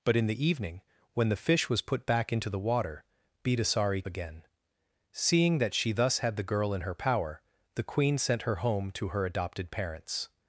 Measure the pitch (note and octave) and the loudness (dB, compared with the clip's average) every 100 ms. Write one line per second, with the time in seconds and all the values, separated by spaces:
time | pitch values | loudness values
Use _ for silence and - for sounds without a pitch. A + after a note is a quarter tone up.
0 | - A#2 A2 A2 D#3 D#3 F#2 E2+ _ _ | 4 2 2 2 0 0 -4 -8 _ _
1 | _ - A2+ G#2 - E3 - A2+ - B2+ | _ 0 2 2 2 2 2 -2 0 -4
2 | - A#2 A#2 A2+ G#2 F#2+ G#2+ A#2+ F#2+ D2+ | 0 0 0 -2 -2 -2 0 0 -2 -6
3 | _ _ _ _ B2+ A#2+ G#2+ A2+ G#2 G2 | _ _ _ _ 0 2 2 2 2 0
4 | F#2+ F2+ E2 D#2+ _ _ _ _ _ _ | -4 -8 -8 -10 _ _ _ _ _ _
5 | _ - - E3+ E3+ E3 A2 - A2+ G#2+ | _ -4 2 4 4 4 2 0 0 2
6 | B2+ - A#2+ G#2 G2 G#2 G#2 G2 F2 F2 | 2 2 -2 -2 -2 0 2 0 -4 -2
7 | C3 A#2 D#2 D2+ _ _ _ - - - | 0 0 -2 -8 _ _ _ -6 -2 2
8 | C#3+ C#3+ - A#2 - F#2+ A#2 G#2 G2 - | 2 2 0 -2 -2 0 0 0 -2 -4
9 | G2 G2+ F#2 F#2 F2 - F2 - F2+ D#2+ | -4 -2 0 -2 -4 -6 -6 -6 -6 -8
10 | - - - _ | -8 -8 -8 _